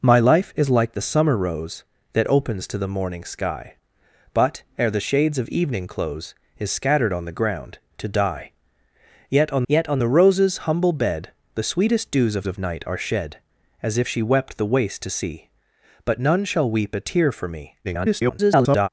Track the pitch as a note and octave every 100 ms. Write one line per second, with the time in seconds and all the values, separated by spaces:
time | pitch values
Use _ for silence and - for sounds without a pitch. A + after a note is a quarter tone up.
0 | B2+ A#2+ A#2+ E3 - - C#3 B2 A2+ G2+
1 | - D#3 D#3+ A2+ F2+ D#2+ E2 - _ _
2 | _ A2 A2 C#3+ C#3+ G2+ - G2+ G2 G2
3 | F#2 F2 E2 - F#2 C#2+ A#1 _ _ _
4 | _ _ _ A2 C3 - _ - A#2+ G2+
5 | - C#3 D#3 D3 A#2 E3+ D#3+ A2 F#2 -
6 | E2 D2+ - - _ _ G#2 - C3 D3
7 | A2+ F2+ E2+ E2+ A2 E2+ C2 - _ -
8 | G#2+ G2+ G2+ D2 - _ _ _ _ _
9 | _ _ _ C3+ D3+ C#3 B2 D3+ D#3+ C#3
10 | A#2 C#3+ F#3+ F#3+ G3 - - E3 F3 D3+
11 | A2 D#2+ - _ _ - - - G#3+ A3
12 | - C#3 A2+ G#2 F#2+ F2+ F#2+ E2 - F#2
13 | - A2 D#2 - _ _ _ _ A2+ A2
14 | B2+ A#2+ A2 C3 - - G#2 C3 G#2 -
15 | F#2+ - F2 D2 _ _ _ _ _ _
16 | - A2 C3+ F#3 G3+ F3 B2+ A2 G2+ G2+
17 | - F3 D#3 - F2 E2 C#2+ _ G2+ F2
18 | F#3+ G3+ - - G#3 F#3 A#2+ G2+ G2+